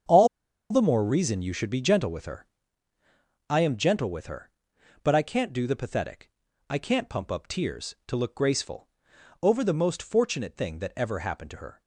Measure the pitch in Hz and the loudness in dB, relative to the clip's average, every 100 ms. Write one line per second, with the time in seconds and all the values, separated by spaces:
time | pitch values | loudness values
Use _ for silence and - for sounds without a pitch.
0 | - 175 233 _ _ _ _ 262 208 117 | 8 8 8 _ _ _ _ 2 4 4
1 | 104 147 156 98 90 87 107 127 131 208 | 2 0 0 -2 -4 -4 -4 -2 2 2
2 | 92 82 82 65 _ _ _ _ _ _ | 2 -6 -10 -14 _ _ _ _ _ _
3 | _ _ _ _ _ 151 170 110 160 208 | _ _ _ _ _ 2 2 2 2 2
4 | 107 82 - 67 - _ _ _ _ _ | -2 -4 -8 -12 -14 _ _ _ _ _
5 | - 151 151 247 254 123 123 131 120 120 | 2 2 2 -4 -2 -4 -2 -2 -2 -4
6 | 82 - - _ _ _ _ 143 - 254 | -6 -10 -20 _ _ _ _ -6 0 -2
7 | - 104 95 87 _ - 131 60 - - | -2 -8 -4 -6 _ -4 -4 -6 -12 -14
8 | - 123 123 - 139 139 - - _ _ | -6 -4 -4 0 0 0 -4 -12 _ _
9 | _ - - _ 185 226 208 156 175 - | _ -20 -20 _ 2 2 0 0 0 -2
10 | - 220 240 - 98 - 95 80 95 - | -2 0 0 -4 -6 -6 -6 -4 -8 -4
11 | 117 98 90 85 76 80 69 - | -4 -4 -4 -8 -10 -14 -16 -16